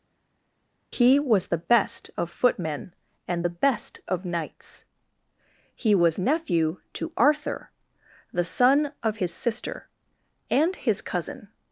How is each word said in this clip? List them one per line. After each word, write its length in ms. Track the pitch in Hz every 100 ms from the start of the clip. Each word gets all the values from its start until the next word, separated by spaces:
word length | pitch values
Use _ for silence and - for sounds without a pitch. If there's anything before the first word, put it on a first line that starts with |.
| _ _ _ _ _ _ _ _ _ -
He 180 | 247 277
was 300 | 294 202 -
the 180 | 170 _
best 460 | 233 - - - -
of 140 | 170
footmen 640 | - 240 - 165 143 190 _ _ _ -
and 160 | 175
the 140 | 170 170
best 460 | 277 233 - - -
of 160 | 180 185
knights. 580 | 170 156 _ - - _ _ _ _ _ _ _ _ _
He 220 | _ 214 196
was 240 | 170 160
nephew 600 | 196 320 - 170 160 170 _
to 180 | - 165 -
Arthur, 540 | 254 285 - - - _ _ _ _ - _
the 100 | 175
son 460 | 175 - 247 285 302 _
of 140 | 220 214
his 180 | 180
sister, 560 | - 240 214 - - - _ _ _ _ _ _
and 240 | 247 330
his 280 | 370 - 196
cousin. 460 | - 180 - - - _ _